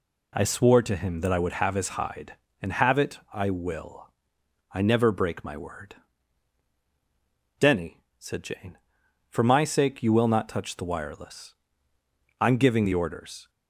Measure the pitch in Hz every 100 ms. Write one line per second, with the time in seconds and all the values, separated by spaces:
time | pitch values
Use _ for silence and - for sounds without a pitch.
0 | _ _ _ 107 - - 123 123 113 95
1 | 98 82 92 90 87 - 98 98 - -
2 | - - - - _ _ 95 87 127 135
3 | 143 - _ 104 101 92 87 80 - -
4 | - _ _ _ _ _ _ 95 101 117
5 | 117 95 92 - - 73 85 - 101 -
6 | _ _ _ _ _ _ _ _ _ _
7 | _ _ _ _ _ _ 143 117 82 _
8 | _ _ - 92 - - 98 - _ _
9 | _ _ _ - 117 135 151 - 139 139
10 | 113 110 117 110 - 107 - - 87 85
11 | 73 76 76 - - _ _ _ _ _
12 | _ _ _ _ 107 123 135 113 101 90
13 | 82 - - - - _